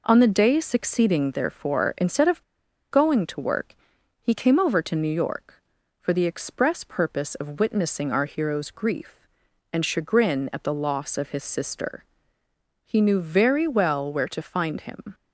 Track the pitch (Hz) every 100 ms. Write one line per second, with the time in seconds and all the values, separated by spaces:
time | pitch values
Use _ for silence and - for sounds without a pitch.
0 | - 233 247 190 220 302 - 240 - -
1 | 226 165 139 139 - - 143 139 - -
2 | 180 - 311 339 _ _ _ _ _ 277
3 | 311 269 165 - 127 - - _ _ _
4 | _ _ - 226 254 285 370 190 - 160
5 | 156 156 151 - _ _ _ _ _ _
6 | - 180 175 - - - 269 349 - -
7 | 165 147 147 - 147 147 220 214 170 -
8 | 147 120 143 - 151 147 147 - 220 -
9 | - _ _ _ _ _ _ 165 165 -
10 | 156 226 214 139 139 - - 147 147 139
11 | 143 - 143 139 - - 135 - - -
12 | _ _ _ _ _ _ _ _ _ 220
13 | 208 196 165 175 233 285 320 220 170 143
14 | 143 147 131 - - 180 160 - - -
15 | - - _